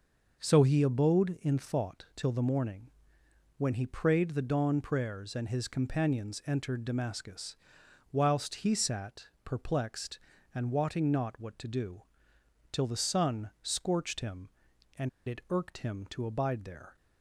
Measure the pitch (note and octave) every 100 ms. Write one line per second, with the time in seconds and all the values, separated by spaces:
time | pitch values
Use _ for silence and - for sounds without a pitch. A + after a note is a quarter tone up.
0 | _ _ _ _ - D#3 C3+ D3 C#3 B2
1 | D3+ F3 F#3 E3+ D3+ C#3 - C#3+ G2 -
2 | - - C3+ A#2+ B2 C3+ A#2+ G2 A#2+ _
3 | _ _ _ _ _ _ C#3 A#2 B2+ -
4 | D#3+ D#3+ E3+ C#3+ B2+ C#3+ C#3+ C#3+ - C#3+
5 | A#2 G2 G2+ B2 A2+ B2 A2 - B2+ D#3+
6 | D#3+ B2+ G#2 G#2 - C#3+ C3+ B2 A#2 B2
7 | A#2+ G#2 - F#2 - - _ - - -
8 | _ C3+ C#3+ D3 - - G3+ G#3+ - A2
9 | G2+ - - _ - B2 - D#3 A2+ -
10 | - - - - _ B2+ A#2+ C#3 D3+ E3+
11 | D3+ C#3+ A2+ - A2 - A#2+ B2 G#2 F#2
12 | _ _ _ _ _ _ _ - B2+ A#2
13 | - F#3 D#3 A2+ G#2+ _ - - - F3
14 | - - A#2 F#2 F#2+ _ _ _ _ -
15 | C3 _ - A#2+ _ F3+ F3 - A#2+ G2
16 | G2+ - A2+ A2 C3+ B2 F#2+ E2+ - _
17 | _ _